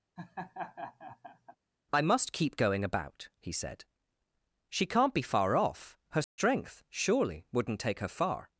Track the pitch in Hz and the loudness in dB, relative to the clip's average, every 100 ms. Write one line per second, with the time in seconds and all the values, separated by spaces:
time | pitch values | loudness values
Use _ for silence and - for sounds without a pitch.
0 | _ - 170 - 180 190 170 - - _ | _ -18 -12 -12 -12 -10 -12 -10 -14 _
1 | 151 - - - - - _ _ _ 147 | -20 -18 -20 -20 -20 -20 _ _ _ 2
2 | 156 247 - - 151 - 110 98 101 101 | 4 2 0 -2 -2 2 2 2 0 -2
3 | 69 _ - _ - - 69 - - _ | -4 _ -20 _ -8 -6 -8 -10 -18 _
4 | _ _ _ _ _ _ _ - 180 226 | _ _ _ _ _ _ _ -2 2 4
5 | 269 170 - 110 95 139 208 - - - | 4 2 2 2 4 4 2 -2 -18 -20
6 | _ 160 - - 208 269 - - _ - | _ -2 -2 0 2 2 -2 -18 _ -4
7 | - 254 127 78 _ 123 117 107 120 101 | 2 2 0 -4 _ -2 0 -2 -2 -2
8 | 101 - 180 - - | -6 -2 -2 -2 -8